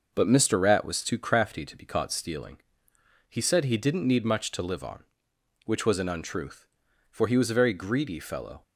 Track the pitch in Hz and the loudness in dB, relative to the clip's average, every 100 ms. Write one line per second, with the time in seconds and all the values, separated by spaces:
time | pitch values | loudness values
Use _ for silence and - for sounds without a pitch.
0 | _ - 92 135 - 101 95 104 - - | _ 0 4 4 4 4 4 4 2 -8
1 | - 120 - 117 107 - 73 - - 82 | -4 -6 2 2 2 -4 -12 -16 -4 -4
2 | - - - 76 55 - _ _ _ _ | -2 -6 -6 -8 -10 -18 _ _ _ _
3 | _ _ _ 117 - 180 139 113 135 180 | _ _ _ -4 2 2 2 0 0 0
4 | 127 123 110 107 - - 90 85 - 98 | 2 2 2 -2 -2 -6 -6 -6 -8 -14
5 | _ _ _ _ _ _ - 110 113 92 | _ _ _ _ _ _ -4 0 2 0
6 | 90 85 - 92 69 - _ _ _ _ | 0 -4 -6 -8 -8 -14 _ _ _ _
7 | _ - 110 123 113 117 123 90 95 123 | _ -2 2 4 4 4 2 2 -4 -2
8 | 147 78 - 69 57 71 _ | -2 -8 -8 -10 -10 -16 _